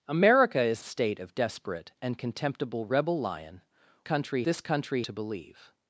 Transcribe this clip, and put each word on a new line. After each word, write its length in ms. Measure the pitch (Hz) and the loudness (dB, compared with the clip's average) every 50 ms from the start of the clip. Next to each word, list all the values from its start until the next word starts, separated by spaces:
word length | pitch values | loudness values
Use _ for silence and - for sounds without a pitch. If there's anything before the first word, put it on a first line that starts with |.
| _ | _
America 520 | - 147 165 190 214 240 269 254 240 - 139 | -2 2 6 8 8 8 8 6 4 4 2
is 240 | 120 113 113 - - | 2 2 2 -2 -4
state 340 | - - - 123 107 101 - | -10 -2 0 0 0 0 -4
of 160 | 92 92 _ | -8 -10 _
desperate 580 | - 120 107 - - _ 101 90 85 - - _ _ | -2 -2 -2 -2 -8 _ -8 -8 -8 -8 -14 _ _
and 160 | - 127 120 | -6 -6 -6
contemptible 720 | - - 120 113 - - 143 135 - 139 120 120 117 113 | -4 -6 -8 -6 -4 -4 -4 -4 -4 -6 -6 -4 -6 -2
rebel 320 | 104 131 139 151 170 175 160 | 0 0 2 2 2 -2 -2
lion 420 | 123 98 87 78 78 80 90 92 _ _ _ _ _ _ _ _ | -2 -4 -4 -6 -10 -14 -18 -20 _ _ _ _ _ _ _ _
country 420 | _ - 160 147 143 - 143 127 117 | _ -2 -2 -2 0 -2 -2 0 0
this 180 | 165 170 - | 0 -2 -2
country 420 | _ - 160 147 139 - 139 127 | _ -2 -2 -2 0 -2 -2 -2
to 100 | 113 - | -2 -4
believe. 600 | 104 104 107 110 110 90 76 - - - - - _ _ _ | -6 -8 -6 -6 -6 -8 -10 -14 -20 -20 -20 -20 _ _ _